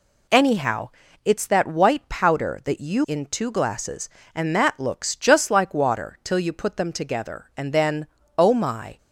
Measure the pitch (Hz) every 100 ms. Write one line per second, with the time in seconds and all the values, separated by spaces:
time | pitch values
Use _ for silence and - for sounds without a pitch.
0 | _ _ _ 233 277 208 135 110 120 _
1 | _ _ - 208 - 196 - 160 196 294
2 | _ - 180 156 101 55 - - 147 214
3 | 302 151 139 - 233 220 127 - - -
4 | - - - 160 160 175 285 - 131 -
5 | - - - 294 - 196 185 147 135 113
6 | 76 - - 185 170 156 214 - 170 -
7 | 147 120 107 73 - - 139 156 151 151
8 | 156 _ _ - 180 247 156 113 107 110
9 | _